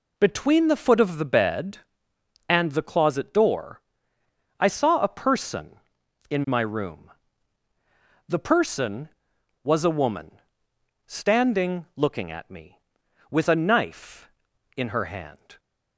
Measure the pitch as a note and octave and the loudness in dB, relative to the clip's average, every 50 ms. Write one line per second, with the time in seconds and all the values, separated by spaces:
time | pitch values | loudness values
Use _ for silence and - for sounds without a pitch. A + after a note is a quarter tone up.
0 | _ _ _ _ G3+ G3 - - - C#4 D4+ E4 E4 D#4 D4+ - - - A3+ G#3+ | _ _ _ _ 0 0 0 -2 0 2 4 4 4 2 0 0 4 4 4 4
1 | A#3 F3+ E3+ D3+ D#3 C3+ - A#2 G2 F2 E2 F#2+ D#3 G3 G#3 - _ _ _ _ | 4 0 0 -6 -4 2 2 2 2 2 -2 -4 -8 -8 -12 -14 _ _ _ _
2 | _ _ _ _ _ _ _ _ _ - E3+ F3 E3+ D#3+ C3+ D3+ - - - F3 | _ _ _ _ _ _ _ _ _ 0 2 2 2 0 -2 -4 -6 -2 0 2
3 | D#3 D3+ B2+ C3+ B2 - - G#3 A3 F#3 G#2 E2 - - - - _ _ _ _ | 2 2 0 -2 -8 -2 2 2 2 2 2 -2 -6 -12 -18 -20 _ _ _ _
4 | _ _ _ _ _ _ _ _ _ _ _ _ F#3 G3 - - - D4+ E4+ D#4 | _ _ _ _ _ _ _ _ _ _ _ _ 0 0 0 2 2 2 2 2
5 | - G3 - - - C4 C4+ - - - - F2+ D2+ D2 - _ _ _ _ _ | 0 -2 -4 -2 0 0 0 0 -2 -8 -10 -10 -10 -12 -20 _ _ _ _ _
6 | _ _ _ _ _ _ D3 C#3+ C#3 C3+ B2+ A#2+ A2+ G#2+ G#2 A2 G2+ F2 D2+ C#2+ | _ _ _ _ _ _ -4 -4 -2 0 0 0 0 -2 -4 -6 -6 -6 -10 -14
7 | - - - _ _ _ _ _ _ _ _ _ _ _ _ _ _ _ _ _ | -20 -20 -20 _ _ _ _ _ _ _ _ _ _ _ _ _ _ _ _ _
8 | _ _ _ _ _ - E3 E3+ _ - E4 F4 E4 - - - C3 G#2+ G2 A#2 | _ _ _ _ _ -4 -4 -4 _ 2 2 2 2 0 -2 -4 -4 -4 -4 -8
9 | D3+ - _ _ _ _ _ _ _ _ _ _ _ C3+ D#3 D#3 D#3 F3 D#3+ D3+ | -10 -14 _ _ _ _ _ _ _ _ _ _ _ 0 0 2 2 0 2 2
10 | C#3 A#2+ G#2 E2+ D#2 D#2 _ _ _ _ _ _ _ _ _ _ _ _ _ _ | 0 0 -2 -4 -10 -14 _ _ _ _ _ _ _ _ _ _ _ _ _ _
11 | _ _ - - - G3+ G#3+ A#3+ B3+ B3+ A3 F#3+ F3+ F3+ F3+ F3+ D#3 _ _ C3 | _ _ -14 -4 0 2 2 2 2 2 0 0 -2 -2 -4 -8 -10 _ _ -2
12 | D3 C#3+ - B2 F#2+ E2+ D#2+ E2 - _ F#2+ E2+ D#2 - _ _ _ _ _ _ | -2 -2 -2 -6 -10 -8 -10 -14 -14 _ -18 -18 -18 -20 _ _ _ _ _ _
13 | _ _ _ _ _ _ - D#3 D#3 - D#3+ E3 D#3+ F#3 A3+ A3 A2+ E2 - - | _ _ _ _ _ _ -2 0 2 2 2 2 2 2 2 2 0 -4 -10 -18
14 | - - - - - _ _ _ _ _ _ _ _ _ _ - B2+ A2+ G2+ A#2 | -20 -20 -20 -20 -20 _ _ _ _ _ _ _ _ _ _ -6 -6 -4 -4 -4
15 | G2 E2 F#2+ G2 E2 D2+ D2 _ _ _ - _ _ _ _ _ _ _ _ | -4 -4 -8 -12 -12 -14 -18 _ _ _ -20 _ _ _ _ _ _ _ _